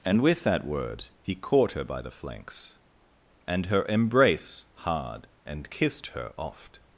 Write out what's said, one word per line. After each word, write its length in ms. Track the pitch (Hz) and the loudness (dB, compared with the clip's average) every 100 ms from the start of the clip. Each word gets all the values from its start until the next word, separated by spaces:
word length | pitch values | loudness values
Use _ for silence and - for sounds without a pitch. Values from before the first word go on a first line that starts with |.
And 180 | 92 107 | 4 4
with 220 | 143 170 | 4 4
that 220 | - 87 | 2 0
word 400 | 71 71 60 55 - _ | 0 -4 -4 -8 -14 _
he 140 | - | -8
caught 380 | 90 - 139 117 | -8 2 4 4
her 100 | 76 | 0
by 180 | 65 65 | -6 -8
the 100 | 62 | -8
flanks, 680 | - 71 55 - - - - _ _ _ _ _ _ - | -12 -12 -12 -14 -14 -14 -18 _ _ _ _ _ _ -4
And 200 | 90 90 | -2 2
her 180 | 98 - | 0 2
embrace 800 | 107 113 123 127 78 - - - | 2 4 6 6 4 -4 -8 -10
hard, 520 | - 90 80 64 57 - _ | -8 -4 -4 -4 -12 -16 _
and 260 | - 76 71 | -12 -10 -10
kissed 400 | - 151 - - | -2 0 0 -6
her 240 | - 57 - | -10 -10 -8
oft. 420 | 78 - - - _ | -10 -10 -20 -20 _